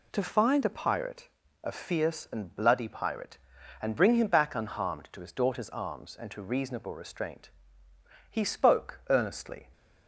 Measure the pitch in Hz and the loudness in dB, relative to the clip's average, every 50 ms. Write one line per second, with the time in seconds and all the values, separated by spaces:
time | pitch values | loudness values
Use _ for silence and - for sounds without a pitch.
0 | _ _ - 208 185 - - 214 220 247 285 294 247 196 - - - - 104 87 | _ _ -2 -2 -2 2 2 4 4 4 4 2 2 0 -4 -2 0 0 0 2
1 | 62 50 - - - _ _ _ _ _ _ _ - - - - - - 175 160 | 0 -4 -6 -10 -18 _ _ _ _ _ _ _ -8 -8 -6 -6 -4 -2 0 2
2 | 156 165 160 - - - - 110 101 85 - - 107 117 123 - 120 107 - - | 2 0 0 -4 -12 -8 -6 -6 -6 -6 -6 4 6 6 6 6 2 -8 -6 -4
3 | 98 85 71 53 - - - - - - - - - - - - - 110 110 113 | -4 -4 -4 -6 -10 -14 -16 -20 -20 -20 -20 -20 -20 -20 -12 -6 -4 -4 2 4
4 | 175 220 240 233 233 196 - 160 151 - - 123 110 104 - 107 98 90 80 73 | 4 6 6 4 4 4 4 4 4 4 -2 -4 -4 -4 -4 -2 -2 -2 -2 -4
5 | 67 - - - 90 90 - - 123 131 123 131 110 - - 117 101 85 76 - | -10 -16 -14 -14 -14 -10 -2 0 0 0 0 -2 -8 -8 -6 -6 -6 -6 -6 -8
6 | - - - - 110 110 - 104 98 92 120 135 135 - 127 113 113 101 82 78 | -12 -16 -14 -12 -12 -10 -10 -10 -6 -4 -4 -4 -4 -4 -6 -8 -8 -8 -10 -10
7 | 85 - - - 107 85 73 - - - - - - - - - - - - - | -12 -14 -8 -8 -8 -8 -8 -14 -20 -20 -20 -20 -20 -20 -20 -20 -20 -20 -20 -20
8 | _ _ - - - - - 220 208 - - - - 247 127 85 - - - - | _ _ -20 -20 -20 -8 -4 -4 -4 -4 0 6 6 6 6 6 0 -8 -16 -18
9 | - - 135 123 110 101 - - - - - - - - - _ _ _ _ _ | -2 2 2 2 2 0 -6 -10 -12 -12 -12 -12 -14 -20 -20 _ _ _ _ _
10 | _ | _